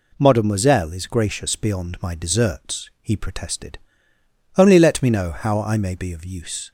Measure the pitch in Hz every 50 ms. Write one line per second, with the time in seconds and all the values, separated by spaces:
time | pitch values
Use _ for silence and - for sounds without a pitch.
0 | _ _ _ - 143 139 127 113 107 104 104 95 107 139 143 107 85 78 87 92
1 | - - - 120 107 101 - - - - - - - 107 101 92 87 87 90 -
2 | - 87 87 82 87 85 85 107 120 101 78 - _ - - - - - _ _
3 | _ - 107 - - 95 - - - - - - - - - - _ _ _ _
4 | _ _ _ _ _ _ _ _ _ _ _ - 190 202 190 175 170 156 - -
5 | 131 127 113 101 90 85 80 - - 110 104 107 104 104 110 110 101 92 90 87
6 | 92 90 85 80 82 92 95 87 82 - - - - -